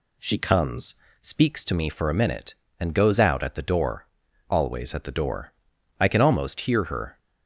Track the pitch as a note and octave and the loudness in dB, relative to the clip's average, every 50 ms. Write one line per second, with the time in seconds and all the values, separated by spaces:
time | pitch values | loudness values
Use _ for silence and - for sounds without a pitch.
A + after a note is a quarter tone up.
0 | _ _ _ _ - - G#2+ - - - G#2+ F2+ D2+ C2 A#1+ B1 - - - _ | _ _ _ _ -4 -2 -2 -2 2 2 2 2 2 0 -2 0 -2 -2 -2 _
1 | _ _ _ _ - - - - E3 D3+ - - - - F2+ E2+ D#2+ D2+ - - | _ _ _ _ -10 -8 2 2 2 2 2 -2 -2 0 -2 0 -2 -4 -4 -2
2 | E2 D2+ D#2 G2 A#2 D#2+ A#1+ G1+ - - - _ _ _ _ _ F2 E2+ D2+ F#2+ | -2 -2 0 0 0 0 -2 -6 -10 -14 -16 _ _ _ _ _ -6 -2 2 2
3 | G2+ G#2+ G2 A2+ A2 F2+ C#2 A#1+ - C2+ - - D2 - F2+ F2 D2+ B1 G#1 - | 4 4 6 4 4 4 2 0 -4 -6 -6 -8 -4 -2 0 0 0 -2 -4 -8
4 | - _ _ _ _ _ _ _ _ _ - E2 D2 B1+ A#1+ A#1+ B1+ - - C#2 | -14 _ _ _ _ _ _ _ _ _ 0 0 0 0 -2 -4 -6 -4 -6 -6
5 | _ C#2+ C2+ D#2+ D2+ C2 G#1+ G1+ - - _ _ _ _ _ _ _ _ _ _ | _ -6 -4 -4 -2 -2 -4 -6 -10 -16 _ _ _ _ _ _ _ _ _ _
6 | F#2+ G2 - A2 B2 D#3 C3 D2+ C#2 C2 - - - - A#2+ A2 F2+ - C2+ A1+ | 0 2 4 4 4 4 4 2 -2 -4 -6 -6 -2 0 0 0 0 -2 -6 -8
7 | A1 A#1 - _ _ _ _ _ _ | -8 -10 -14 _ _ _ _ _ _